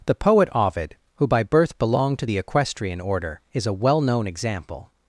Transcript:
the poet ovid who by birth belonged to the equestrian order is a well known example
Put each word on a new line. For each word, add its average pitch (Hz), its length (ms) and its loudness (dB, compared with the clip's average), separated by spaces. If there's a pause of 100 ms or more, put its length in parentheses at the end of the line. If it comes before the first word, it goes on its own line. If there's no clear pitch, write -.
the 135 80 2
poet 208 380 4
ovid 92 420 0 (220)
who 143 100 2
by 117 160 2
birth 160 340 2
belonged 131 420 0
to - 60 -6
the 110 140 -2
equestrian 95 640 -4
order 87 400 -4 (100)
is 110 140 -4
a 107 80 0
well 131 260 2
known 120 280 0
example 90 640 -8 (160)